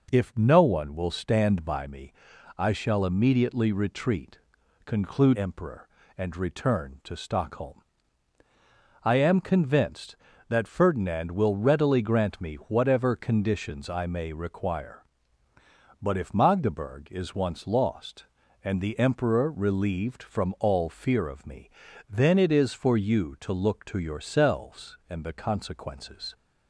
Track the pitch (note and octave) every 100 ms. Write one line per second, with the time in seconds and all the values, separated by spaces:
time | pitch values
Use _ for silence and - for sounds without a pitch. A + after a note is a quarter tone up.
0 | _ B2 A#2+ A2+ A2+ E3 D#3+ E2 D2 D2+
1 | F2 - - A2 G#2 F#2+ D#2 C#2+ C#2+ C#2
2 | C2+ _ - - - - G2+ G2+ - G#2
3 | F#2+ F#2 B2+ B2+ A#2+ B2 A2 G2+ G2+ -
4 | - F#2 B1+ - _ _ _ _ - G#2+
5 | F#2+ - C#3 A#2 F#2+ - D#2 - - _
6 | _ - F#2 E2+ F2+ - C3+ G2+ C#2 C#2
7 | - - - G2+ D#2 - C#2+ - _ _
8 | _ _ _ _ _ _ _ _ _ _
9 | A2+ B2+ D3+ F#3+ - F#3 C3+ C#3+ F#2 -
10 | - - _ _ _ A#2 G#2+ - F3+ C3+
11 | F2+ E2 E2+ F2 G#2+ G2+ A#2 D3+ D3 C3
12 | A2+ A2+ G#2 - E2 D2+ - A2 B2+ B2+
13 | B2+ A2 - A2 G#2 G#2 - D2 G#2 F2
14 | F2 F2 E2 D#2 E2+ - F#2+ D#2+ - -
15 | _ _ _ _ _ _ _ _ _ _
16 | G2+ F#2+ E2+ G2 D#3 G3 A#2+ D2+ C#2+ C2+
17 | D2 F2+ F2+ G2 F2+ D#2+ - A#2 A2+ -
18 | - - - _ _ _ G2+ G2 G2+ A2+
19 | C3 B2+ A#2+ A2+ D3+ F#2+ G2+ G2 G2+ F2+
20 | A2 - - - F#2 - G#2+ F#2+ E2 -
21 | - A#2+ D#2 C#2 D2 C2+ - - - -
22 | - G#2 D3 F#3+ F#3 D3 C3 - - A#2
23 | G2+ A2+ D#2 C2+ - F#2 G#2 G2 - G2+
24 | D#2+ D2 - D3 D3 D#2 - - - -
25 | _ E2+ D#2+ - - G#2 - E2 - C#2
26 | - - - - _ _